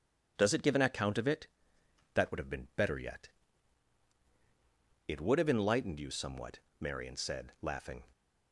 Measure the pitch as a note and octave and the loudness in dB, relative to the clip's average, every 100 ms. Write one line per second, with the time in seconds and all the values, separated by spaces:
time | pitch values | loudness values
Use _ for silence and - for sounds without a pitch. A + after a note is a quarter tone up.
0 | _ _ _ - G#2 D3+ D3 C#3 C3 - | _ _ _ 2 4 4 2 4 2 2
1 | G#2 G#2 A#2+ D#3 - _ _ _ _ _ | 0 2 0 -2 -6 _ _ _ _ _
2 | _ - F#2 - C#2 C#2 B1 - G#2 C#2 | _ 2 2 -2 -6 -8 -6 0 0 0
3 | B1 - - _ _ _ _ _ _ _ | -6 -10 -18 _ _ _ _ _ _ _
4 | _ _ _ _ _ _ _ _ _ _ | _ _ _ _ _ _ _ _ _ _
5 | - D#2 E2 D3 D#3 A#2+ G2+ A#2+ G#2+ D2 | -6 -2 2 4 4 4 4 2 0 -6
6 | C#2+ - D2 B1+ A#1+ - _ _ D2 C2+ | -6 -6 -6 -6 -10 -12 _ _ -6 -4
7 | B1 B1 - C2+ B1+ - D#2 C#2 - B1 | -8 -8 -6 -6 -8 -6 -6 -4 -8 -12
8 | - _ _ _ _ | -14 _ _ _ _